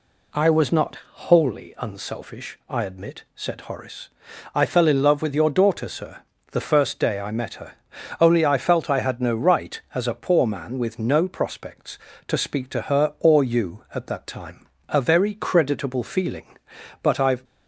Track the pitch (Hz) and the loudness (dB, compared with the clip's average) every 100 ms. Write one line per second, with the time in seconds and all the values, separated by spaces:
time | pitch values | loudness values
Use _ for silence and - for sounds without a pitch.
0 | _ _ _ 147 160 156 143 165 - - | _ _ _ 0 4 4 4 2 0 -6
1 | - - - 175 143 90 - - 113 98 | -20 -18 4 6 6 -2 -14 -10 -10 -8
2 | - - - 117 - - _ 135 101 95 | -10 -10 -10 -14 -14 -16 _ -4 -4 -6
3 | 123 - - - - - - 92 110 - | -12 -12 -20 -10 -8 -8 -10 -12 -12 -18
4 | - _ - - - 143 143 175 165 135 | -20 _ -20 -20 -6 0 2 4 4 4
5 | 143 147 156 139 156 143 196 - 104 - | 4 2 0 0 2 4 2 2 -8 -10
6 | 80 - _ _ _ 123 - 151 135 - | -12 -14 _ _ _ -6 2 2 2 0
7 | 131 101 101 110 113 - 80 - _ - | -2 -2 -4 -4 -6 -10 -16 -18 _ -18
8 | - - 165 170 151 139 - 175 - 139 | -16 2 4 6 4 2 2 2 2 0
9 | 127 123 123 113 156 175 87 - _ 135 | 0 0 0 2 2 2 -2 -14 _ -4
10 | 120 110 - 175 120 95 85 127 117 - | -4 -6 0 2 2 -2 -8 -4 -4 -4
11 | 110 147 185 - - - 90 - - - | 0 2 0 -4 -6 -6 -14 -16 -20 -20
12 | - - - 123 - 143 127 120 - 143 | -20 -20 -6 -4 -2 -6 -4 -6 0 0
13 | 151 - 165 156 131 117 95 101 _ 127 | 0 2 4 4 4 0 -2 -8 _ -10
14 | - 101 - 104 82 87 _ _ - 147 | -6 -8 -8 -12 -14 -16 _ _ -2 0
15 | 127 170 208 202 - 175 139 143 135 131 | 4 2 2 -4 2 2 2 -2 -2 -4
16 | - - 175 87 - - _ - - - | -2 -4 -4 -6 -14 -20 _ -20 -20 -2
17 | 151 127 135 127 _ _ | 0 2 0 0 _ _